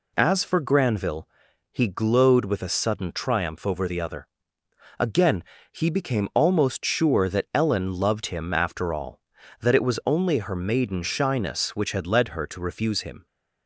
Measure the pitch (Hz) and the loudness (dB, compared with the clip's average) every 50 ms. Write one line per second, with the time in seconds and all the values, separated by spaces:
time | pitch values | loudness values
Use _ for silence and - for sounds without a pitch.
0 | _ _ _ - 117 147 190 185 - - - 175 143 - 139 143 131 123 110 92 | _ _ _ 0 2 2 2 0 0 0 0 0 2 2 2 4 4 2 2 0
1 | 98 85 76 80 - _ _ _ _ _ _ _ _ _ _ - 123 101 90 - | 0 -2 -2 -4 -10 _ _ _ _ _ _ _ _ _ _ 0 0 0 0 0
2 | 110 110 117 127 131 131 127 123 110 98 101 - 95 90 - - - 113 107 - | 0 4 4 6 6 6 6 4 4 0 -4 -4 -2 -6 -4 -2 0 -2 -2 -2
3 | 98 85 - - - 131 120 104 90 80 80 - - 101 90 80 95 87 90 87 | -4 -6 -6 -6 -2 -2 0 0 0 -2 -6 -4 -4 -4 -2 -2 -2 -2 -2 -4
4 | 85 80 85 73 - _ _ _ _ _ _ _ _ _ _ _ - - - _ | -4 -4 -6 -10 -12 _ _ _ _ _ _ _ _ _ _ _ -20 -20 -4 _
5 | 120 113 98 175 180 160 110 87 - - - - - _ _ - 156 165 156 196 | -4 0 2 2 4 4 2 0 -4 -10 -20 -20 -20 _ _ -2 -2 0 0 -2
6 | 185 - 127 107 101 - _ - 143 180 185 170 143 131 - - - - - - | -2 0 0 0 0 2 _ 2 4 4 4 4 2 2 0 -4 -6 -6 -2 0
7 | 160 151 131 104 92 92 87 101 - _ - 131 160 156 120 95 92 95 92 90 | 2 2 4 4 2 2 0 -2 -2 _ -2 0 2 2 2 0 0 -2 -2 0
8 | 98 101 107 110 - - 92 82 80 85 85 80 87 85 - - 92 85 80 73 | 0 0 0 -2 -4 -8 -6 -6 -4 -2 -2 -2 -2 -2 -4 -4 -4 -4 -4 -4
9 | 69 65 64 _ _ _ _ _ - - - _ - 120 123 - - 127 113 - | -6 -10 -14 _ _ _ _ _ -20 -20 -20 _ 0 2 2 4 2 2 -2 0
10 | - - 147 170 190 185 160 117 98 - 98 90 90 98 117 131 127 101 95 90 | 0 0 0 0 0 0 0 -2 -2 -4 -6 -4 -2 0 0 0 0 -2 -2 -4
11 | 85 - - - 143 135 135 127 101 73 - - - - - 104 104 - - 98 | -4 -6 -4 -2 -2 0 0 -2 -2 -4 -4 -4 -6 -6 -4 -4 -4 -2 -4 -4
12 | 80 85 104 120 123 - - 82 76 - - 90 87 90 - - 110 110 104 - | -2 0 0 0 0 0 -4 -6 -6 -6 -6 -6 -6 -6 -4 -4 -4 -2 -2 -4
13 | - 85 - - _ _ _ _ _ _ _ _ _ | -6 -10 -14 -16 _ _ _ _ _ _ _ _ _